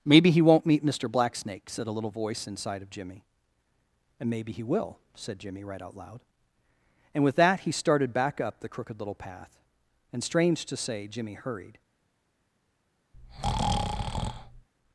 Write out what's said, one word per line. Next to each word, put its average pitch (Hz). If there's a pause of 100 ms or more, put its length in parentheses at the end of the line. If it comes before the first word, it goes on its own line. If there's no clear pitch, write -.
"Maybe 160
he 165
won't 160
meet 151
Mister 139
Blacksnake," 113
said -
a 107
little 110
voice 110
inside 98
of 98
Jimmy. 98 (960)
"And 117
maybe 113
he 110
will," 139 (140)
said 101
Jimmy 98
right 98
out 92
loud. 95 (920)
And 147
with 139
that, 175
he 165
started 139
back 131
up 113
the -
Crooked 113
Little 101
Path, 90 (520)
and 120
strange 170
to 135
say 104
Jimmy 107
hurried. 107 (3250)